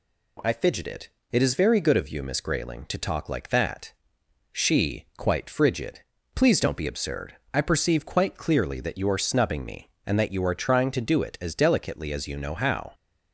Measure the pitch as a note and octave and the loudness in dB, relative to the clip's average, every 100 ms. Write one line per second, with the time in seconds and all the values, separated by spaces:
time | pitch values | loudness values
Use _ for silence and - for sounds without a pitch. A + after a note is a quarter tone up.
0 | _ _ _ - A2+ A#2 F3+ G2+ D2 - | _ _ _ -6 -4 2 0 0 -8 -10
1 | - _ _ A#2+ C3 C3 G3+ A3+ D#3 A2+ | -14 _ _ 2 4 4 4 6 4 4
2 | D2 D2+ C2+ C2 - C#2 A#1 A#1+ - - | 2 -6 -4 -6 -4 -4 -4 -10 -8 -6
3 | - D#2 - B1+ - B2 G2 - - _ | -2 -4 -2 -8 0 0 0 -6 -16 _
4 | _ _ _ _ _ - - D#3 D#2 A1+ | _ _ _ _ _ -4 0 2 0 -4
5 | _ - - D#2+ - - D3 E2 B1 - | _ -4 0 0 -2 2 2 2 -10 -12
6 | _ _ _ - C4 G3+ F#2 D2 D2 - | _ _ _ 2 4 4 2 0 -6 -6
7 | - G#1 - - _ C#3 D3 D#3+ - D#3+ | -8 -8 -12 -18 _ -4 0 0 2 0
8 | - - F#3+ - - D3+ D#2 C2+ D#2 - | 2 0 0 -2 2 2 2 -4 -6 -2
9 | G2 G2 - B2+ G2 D2 B1+ G1+ - _ | 0 0 0 2 2 -2 -6 -12 -18 _
10 | - G#2 A2 F#2+ F#2 F2 - B2+ C3 C3 | -2 0 0 0 -2 -2 2 2 2 -2
11 | A2+ D#3 - - F2 - D#3 D3 - - | 0 0 0 -6 -8 2 2 2 -2 -8
12 | D2+ C#2+ C#2+ C#2+ C#2+ D#2+ C3 - - _ | -4 -4 -6 -6 -6 -4 -2 -4 -8 _
13 | _ _ _ | _ _ _